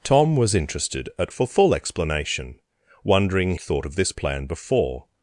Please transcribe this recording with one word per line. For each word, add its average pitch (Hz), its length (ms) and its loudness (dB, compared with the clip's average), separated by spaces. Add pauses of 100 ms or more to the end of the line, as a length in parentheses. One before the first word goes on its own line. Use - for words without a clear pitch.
Tom 151 320 4
was 113 200 2
interested - 540 -4 (100)
at 90 140 -4
for - 180 -2
full 185 280 4
explanation, 76 840 -4 (440)
wondering 95 560 2
thought 69 260 -4
of 69 100 -10
this 92 160 0
plan 69 360 -6
before. 69 600 -2 (160)